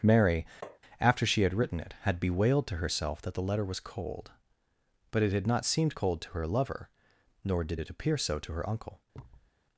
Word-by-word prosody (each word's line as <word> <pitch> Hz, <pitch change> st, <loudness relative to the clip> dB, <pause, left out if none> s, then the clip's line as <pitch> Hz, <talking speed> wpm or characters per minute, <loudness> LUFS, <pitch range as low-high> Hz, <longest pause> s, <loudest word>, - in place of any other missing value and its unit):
Mary, 105 Hz, -7 st, +6 dB, 0.5 s
after 125 Hz, 0 st, +5 dB
she 110 Hz, 0 st, +4 dB
had 95 Hz, -2 st, +4 dB
written 95 Hz, -5 st, 0 dB
it, -, -, -11 dB
had 95 Hz, -3 st, 0 dB
bewailed 105 Hz, +11 st, +3 dB
to 95 Hz, -, -4 dB
herself -, -, -2 dB
that 90 Hz, -, -7 dB
the 90 Hz, -, -3 dB
letter 100 Hz, +2 st, 0 dB
was 95 Hz, -1 st, -4 dB
cold; -, -, -9 dB, 0.8 s
but 110 Hz, -, +2 dB
it 105 Hz, -2 st, +3 dB
had 100 Hz, 0 st, 0 dB
not 120 Hz, 0 st, +2 dB
seemed 160 Hz, -2 st, +2 dB
cold 90 Hz, -5 st, -1 dB
to -, -, -10 dB
her 80 Hz, -3 st, -4 dB
lover, 130 Hz, +10 st, -2 dB, 0.5 s
nor 90 Hz, -3 st, 0 dB
did 80 Hz, 0 st, -4 dB
it 80 Hz, -, -6 dB
appear 155 Hz, 0 st, -1 dB
so 75 Hz, -, 0 dB
to 80 Hz, -, -9 dB
her 85 Hz, +2 st, -4 dB
uncle. 105 Hz, -2 st, -7 dB
100 Hz, 195 wpm, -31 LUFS, 90-115 Hz, 0.8 s, Mary